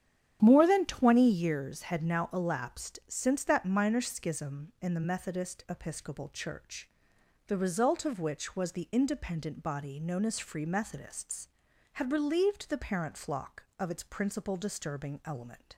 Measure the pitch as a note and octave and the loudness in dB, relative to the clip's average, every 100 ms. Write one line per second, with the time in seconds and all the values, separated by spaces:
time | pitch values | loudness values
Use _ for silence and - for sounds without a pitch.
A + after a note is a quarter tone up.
0 | _ _ _ _ G#3+ C#4 E4+ G4 F4 - | _ _ _ _ 10 10 10 6 4 4
1 | A#3+ A#3+ B3+ F3+ E3+ D3 C#3 D3 - E3+ | 6 8 6 4 0 -2 -4 -10 -6 -2
2 | E3 E3+ E3+ F3+ E3+ C#3 A#2+ - - - | 0 0 0 -2 -2 -2 -6 -10 -14 -16
3 | _ - B3+ C#4 - - F#3 F#3+ G#3 A#3 | _ -2 0 0 2 0 2 2 2 0
4 | B3 - E3+ D#3 D3 C#3+ D#3 _ F3+ E3+ | -2 -6 -6 -4 -6 -8 -12 _ -4 -2
5 | E3 F3+ - F3+ F3+ - - F3+ E3 - | -2 -2 -4 -4 -6 -10 -10 -8 -8 -8
6 | - C#3+ C3+ - E3 D3 _ - - _ | -10 -10 -10 -8 -10 -10 _ -16 -16 _
7 | _ _ _ _ - G3+ F#3 F3 B3 E4 | _ _ _ _ -6 -2 -2 2 2 2
8 | D4+ G3+ D#3 C#3+ - - F3+ F3+ - A#3+ | -4 -4 -4 -4 -8 -4 -4 -4 -2 0
9 | C#4 D4 - E3 D#3 D#3 D#3+ C#3+ C#3+ C#3 | 2 -2 -4 -6 -6 -8 -6 -6 -8 -8
10 | E3 F3+ A3+ - - D#3 D#3 F#3+ A3 C3+ | -4 -2 -2 -4 -8 -6 -2 -2 -4 -12
11 | - - - - - _ _ _ _ - | -14 -14 -12 -14 -14 _ _ _ _ -6
12 | B3+ D4+ D4 E4+ G4 G4+ - C#4+ - F#3 | -2 0 0 2 2 0 -6 -6 -2 -4
13 | D#3 - - C3+ C3 - _ - F3+ E3+ | -4 -8 -6 -6 -6 -18 _ -8 -6 -6
14 | - - G3+ G#3 - F#3+ G3+ - D#3+ C#3 | -10 -4 -4 -4 -6 -6 -6 -6 -8 -8
15 | C#3+ C#3+ - C3+ A#2+ A2 _ | -8 -10 -10 -12 -12 -18 _